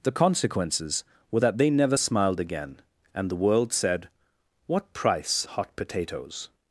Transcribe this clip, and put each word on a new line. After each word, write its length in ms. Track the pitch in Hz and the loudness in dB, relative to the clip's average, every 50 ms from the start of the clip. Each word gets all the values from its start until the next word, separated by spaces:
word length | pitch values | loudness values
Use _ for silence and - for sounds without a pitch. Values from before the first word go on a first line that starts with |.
| - | -2
The 80 | 131 | -2
consequences 920 | 123 - 160 190 180 - - 117 - 104 90 80 - - 82 78 - - - _ _ _ _ _ | 2 4 4 4 4 2 -2 0 0 0 -2 0 -2 -4 -4 -4 -6 -6 -8 _ _ _ _ _
were 120 | - 113 | 0 2
that 180 | 120 117 98 | 2 2 4
they 120 | 113 143 151 | 4 2 4
never 280 | 143 143 143 131 139 | 4 4 4 2 2
smiled 440 | 135 - - 120 104 98 95 92 92 | 0 0 0 2 2 2 2 2 0
again, 420 | 87 85 87 76 73 69 67 - _ _ _ _ _ _ _ | -4 -4 -6 -8 -8 -10 -14 -18 _ _ _ _ _ _ _
and 140 | 92 98 92 | -4 -4 -4
the 60 | 90 | -2
world 380 | 87 95 104 107 113 120 113 - | 2 2 4 4 4 2 0 -2
said, 360 | - - 92 90 87 - - _ _ _ _ _ _ _ _ _ _ _ | 0 0 0 0 -2 -4 -12 _ _ _ _ _ _ _ _ _ _ _
'What 260 | - 165 196 - _ _ | -2 -2 -2 -2 _ _
price 520 | - - 120 98 82 - - - - - | 0 0 0 0 0 -2 -4 -4 -4 -4
hot 300 | - - - 98 - _ | -6 -6 -6 -6 -6 _
potatoes?'" 760 | - 104 - - 95 87 - - 67 65 71 - - - - _ _ _ _ | -10 -10 -6 -4 -4 -4 -4 -6 -10 -10 -10 -12 -14 -14 -16 _ _ _ _